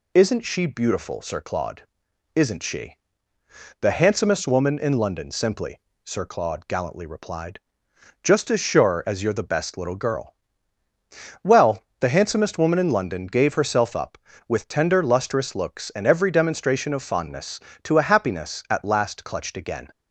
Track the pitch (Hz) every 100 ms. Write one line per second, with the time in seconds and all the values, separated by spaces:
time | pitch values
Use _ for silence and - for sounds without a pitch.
0 | _ 180 196 240 - - 175 113 117 92
1 | - 62 - 78 - 85 58 - _ _
2 | _ _ _ - 139 98 - 69 57 _
3 | _ _ _ _ _ - - _ 104 -
4 | 180 208 208 202 - 127 139 147 147 131
5 | 104 82 71 - 113 104 71 - _ _
6 | - - 90 - 85 78 - 92 87 -
7 | 80 78 - 85 85 95 _ _ _ _
8 | - _ - - - 220 - 160 107 87
9 | - 98 104 101 87 80 - - 87 98
10 | 120 85 - _ _ _ _ _ _ _
11 | _ - - - 180 226 123 104 _ _
12 | 127 160 208 - 208 - 160 175 180 107
13 | 92 92 92 123 143 160 143 127 117 85
14 | 71 _ _ - _ 113 - 147 170 185
15 | 147 123 - 135 131 98 82 - - -
16 | 101 165 190 160 160 156 139 135 147 139
17 | - 90 80 69 - - - - - 156
18 | 143 208 127 87 76 - - 107 98 107
19 | 104 - - 85 - 95 87 73 - _
20 | _